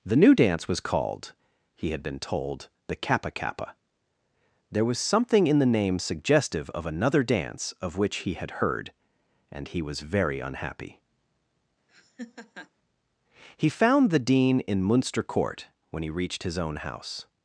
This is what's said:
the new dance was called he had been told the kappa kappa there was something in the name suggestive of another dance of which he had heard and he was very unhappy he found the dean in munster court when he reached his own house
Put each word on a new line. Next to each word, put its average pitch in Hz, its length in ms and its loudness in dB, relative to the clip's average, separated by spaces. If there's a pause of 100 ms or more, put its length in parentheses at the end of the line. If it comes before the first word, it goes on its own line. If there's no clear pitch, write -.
the 95 120 0
new 208 180 8
dance 101 340 4
was 90 120 -2
called 53 540 -4 (420)
he 85 160 -4
had 76 100 -4
been 71 160 -6
told 69 520 -6 (180)
the 82 80 -4
kappa - 340 -2
kappa - 460 -8 (960)
there 107 140 2
was 120 120 -2
something 220 480 2
in 147 140 4
the 139 60 4
name 104 340 2
suggestive 87 720 0
of 82 160 -6
another 110 340 0
dance 104 600 -2
of 85 160 -6
which 101 200 0
he - 160 -4
had - 280 -8
heard 64 340 -2 (580)
and 71 160 -10
he 87 140 -6
was 73 180 -8
very 76 400 -2
unhappy 65 640 -10 (2500)
he 160 120 2
found 240 420 4
the 160 80 4
dean 131 420 4
in 98 220 0
munster 117 400 2
court - 440 -4 (220)
when 80 140 -6
he 78 80 -6
reached 87 320 -6
his 87 160 -4
own 78 180 -4
house - 480 -12 (200)